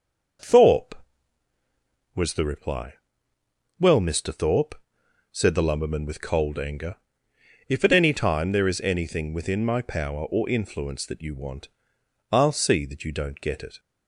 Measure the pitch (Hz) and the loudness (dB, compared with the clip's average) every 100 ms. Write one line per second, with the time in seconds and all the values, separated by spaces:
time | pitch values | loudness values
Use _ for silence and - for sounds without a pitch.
0 | _ _ _ _ - 240 190 78 - - | _ _ _ _ 6 8 8 6 -2 -20
1 | - _ _ _ _ _ _ _ _ _ | -20 _ _ _ _ _ _ _ _ _
2 | _ - 85 - 76 73 - 65 62 - | _ -4 -2 -2 -4 -4 -6 -6 -8 -18
3 | _ _ _ _ _ _ _ _ 180 139 | _ _ _ _ _ _ _ _ 4 6
4 | 87 78 - - 78 101 151 - _ _ | 2 -2 -6 -2 0 2 0 -8 _ _
5 | _ _ _ - 95 82 80 76 78 76 | _ _ _ 0 2 2 0 0 -4 -4
6 | 73 78 - 82 76 73 71 73 82 - | -6 -10 -2 0 0 -4 -8 -8 -10 -12
7 | _ _ _ _ _ _ _ 196 - 180 | _ _ _ _ _ _ _ 0 4 4
8 | 165 139 98 78 87 101 95 90 95 87 | 4 2 0 0 0 0 0 0 -2 -2
9 | 82 85 78 82 - 98 113 120 - - | -4 -6 -6 -6 -4 -2 -2 -2 -4 -6
10 | 71 73 80 104 - 117 101 - 71 67 | -6 -6 -4 -2 -2 -4 -4 -8 -8 -8
11 | - - 78 69 69 67 - _ _ _ | -10 -10 -10 -8 -10 -10 -16 _ _ _
12 | _ _ _ 117 147 - - 95 69 73 | _ _ _ 2 2 0 0 0 -2 -8
13 | 80 73 71 69 78 69 - - _ _ | -8 -6 -8 -6 -8 -8 -12 -18 _ _